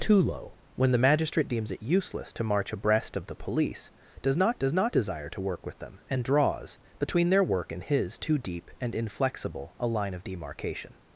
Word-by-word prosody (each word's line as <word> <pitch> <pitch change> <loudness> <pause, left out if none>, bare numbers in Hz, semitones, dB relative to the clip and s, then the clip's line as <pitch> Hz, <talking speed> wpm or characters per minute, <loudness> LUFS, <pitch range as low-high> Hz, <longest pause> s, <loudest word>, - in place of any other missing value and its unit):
'Too 210 -2 +7
low, 185 - -1 0.2
when 130 0 +3
the 125 - +5
Magistrate 150 +4 +4
deems 110 -4 -2
it 95 - -5
useless 180 - -1
to - - -3
march 105 -3 0
abreast 105 +2 +2
of - - -4
the - - -8
police, - - -2 0.3
does 135 +1 +3
not 190 +8 +3
does 135 - +2
not 190 +8 +2
desire 90 - 0
to - - -6
work 95 -2 -4
with - - -9
them, - - -12
and 130 -2 +1
draws, 140 +3 +2 0.2
between 175 0 +2
their 195 +1 +7
work 95 - -1
and 85 +2 -6
his, 115 -3 0
too 155 -1 +2
deep 90 -10 -6
and 120 -2 -3
inflexible 115 - -2
a 120 - 0
line 105 -4 -1
of 90 0 -9
demarcation. 95 -3 -7
120 Hz, 205 wpm, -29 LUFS, 100-150 Hz, 0.3 s, Too